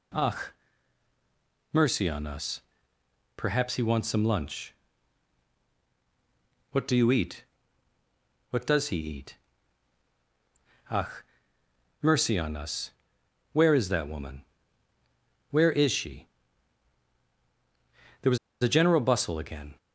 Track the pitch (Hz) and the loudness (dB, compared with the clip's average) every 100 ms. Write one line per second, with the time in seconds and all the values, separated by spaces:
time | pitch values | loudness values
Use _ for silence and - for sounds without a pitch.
0 | _ 151 135 - - _ _ _ _ _ | _ -2 -2 -4 -12 _ _ _ _ _
1 | _ _ _ _ _ _ _ 156 147 - | _ _ _ _ _ _ _ 2 2 2
2 | 90 76 76 71 - - _ _ _ _ | -2 -2 -6 -8 -10 -12 _ _ _ _
3 | _ _ _ - 104 104 127 - 113 113 | _ _ _ -6 -2 -2 -2 -2 0 0
4 | 104 110 110 98 73 - - _ _ _ | 0 0 0 0 -4 -10 -14 _ _ _
5 | _ _ _ _ _ _ _ _ _ _ | _ _ _ _ _ _ _ _ _ _
6 | _ _ _ _ _ _ _ 139 - 123 | _ _ _ _ _ _ _ -4 2 4
7 | 117 131 85 - _ _ _ _ _ _ | 4 4 0 -6 _ _ _ _ _ _
8 | _ _ _ _ _ 123 - 147 - 85 | _ _ _ _ _ -6 0 -2 0 -4
9 | 78 71 - - _ _ _ _ _ _ | -4 -10 -14 -20 _ _ _ _ _ _
10 | _ _ _ _ _ _ _ _ - 107 | _ _ _ _ _ _ _ _ -4 -4
11 | 92 - _ _ _ _ _ _ _ _ | -4 -12 _ _ _ _ _ _ _ _
12 | 151 151 - 98 80 76 73 - - _ | 2 2 2 0 -2 -6 -8 -10 -12 _
13 | _ _ _ _ _ 151 160 147 90 87 | _ _ _ _ _ 2 4 4 2 -2
14 | 76 78 69 69 - _ _ _ _ _ | -4 -8 -10 -12 -18 _ _ _ _ _
15 | _ _ _ _ _ 147 165 143 147 - | _ _ _ _ _ 2 4 4 2 0
16 | 76 69 - _ _ _ _ _ _ _ | -6 -14 -20 _ _ _ _ _ _ _
17 | _ _ _ _ _ _ _ _ _ _ | _ _ _ _ _ _ _ _ _ _
18 | - _ 135 123 _ _ 120 151 175 165 | -20 _ 0 0 _ _ 2 4 4 4
19 | 120 120 - 80 78 78 73 69 _ | 4 0 0 -6 -6 -12 -14 -18 _